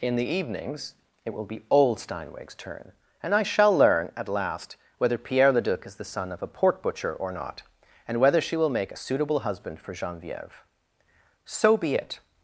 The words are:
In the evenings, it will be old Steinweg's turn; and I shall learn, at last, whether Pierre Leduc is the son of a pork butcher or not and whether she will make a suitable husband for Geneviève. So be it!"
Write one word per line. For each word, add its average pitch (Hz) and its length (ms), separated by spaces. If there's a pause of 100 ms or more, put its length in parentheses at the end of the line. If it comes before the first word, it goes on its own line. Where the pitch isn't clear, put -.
In 123 140
the 120 100
evenings, 123 680 (320)
it 117 60
will 107 140
be 110 240
old 135 300
Steinweg's - 560
turn; - 360 (300)
and 185 140
I 214 80
shall 208 320
learn, 98 420
at 113 100
last, 98 480 (220)
whether 120 200
Pierre 131 340
Leduc 107 340
is 98 100
the - 80
son 92 280
of 87 100
a 98 60
pork - 340
butcher 87 320
or 92 180
not 73 320 (480)
and 117 80
whether 143 220
she - 160
will 160 120
make 107 220
a - 60
suitable 143 440
husband 92 400
for 95 140
Geneviève. 85 560 (960)
So 220 320
be 156 160
it!" - 260 (240)